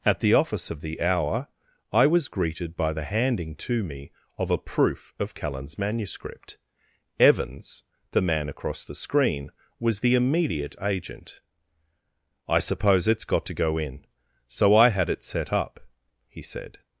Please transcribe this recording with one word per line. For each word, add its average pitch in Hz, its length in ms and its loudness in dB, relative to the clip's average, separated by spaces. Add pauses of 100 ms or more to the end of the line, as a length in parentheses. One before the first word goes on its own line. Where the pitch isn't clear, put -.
At 101 160 2
the 107 140 4
office 120 380 0
of 76 100 -6
the 80 200 -6
Hour 90 460 0 (460)
I 120 140 4
was 165 200 2
greeted 82 480 -2
by 80 180 0
the 78 100 -4
handing 95 520 -2
to 117 280 -2
me 71 280 -8 (260)
of 90 120 -2
a 90 80 4
proof - 640 0
of 101 160 -4
Callan's 69 420 -6
manuscript. - 800 -6 (640)
Evans, 87 640 2 (280)
the 104 100 4
man 78 280 0
across 76 340 -6
the - 120 -10
screen, 85 560 0 (280)
was 113 200 0
the 123 160 2
immediate 123 680 0
agent. 95 600 -6 (1040)
"I 80 120 2
suppose 95 480 2
it's 110 180 0
got 87 200 0
to 92 80 -8
go 80 240 0
in, 69 280 -6 (420)
so 104 280 4
I 117 140 8
had 95 200 0
it - 140 -2
set - 300 -4
up," 98 260 -4 (480)
he - 140 -12
said. - 380 -8 (220)